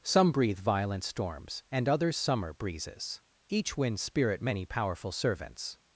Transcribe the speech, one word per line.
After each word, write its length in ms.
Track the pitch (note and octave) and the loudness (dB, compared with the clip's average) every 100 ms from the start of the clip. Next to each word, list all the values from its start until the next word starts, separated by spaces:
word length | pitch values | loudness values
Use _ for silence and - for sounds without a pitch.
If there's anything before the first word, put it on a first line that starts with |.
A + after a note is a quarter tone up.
Some 280 | - F#3+ F#3 | 4 6 6
breathe 260 | C#3 A#2+ F#2+ | 6 2 2
violent 460 | G2+ G2 G2+ G2 | 2 2 0 -2
storms 600 | - - F#2 D#2 - - _ | -6 -4 -4 -6 -12 -14 _
and 160 | C3 B2 | 0 2
others 300 | D3 E3+ - | 2 0 0
summer 360 | - B2 E2+ | 0 0 -2
breezes. 680 | D2+ G2+ D#2+ - - - - _ _ _ | -4 -6 -6 -10 -10 -10 -10 _ _ _
Each 280 | G#3 - - | -2 -2 0
wind 220 | C3 G#2 | 0 0
spirit 420 | - - A#2+ F#2+ | -2 0 2 2
many 240 | B2 G2+ | -2 -2
powerful 460 | F#2 A#2+ G2+ F2 F#2+ | -4 -2 -2 -4 -6
servants. 640 | - B2+ F2+ - - - - _ | -2 -2 -2 -8 -12 -14 -14 _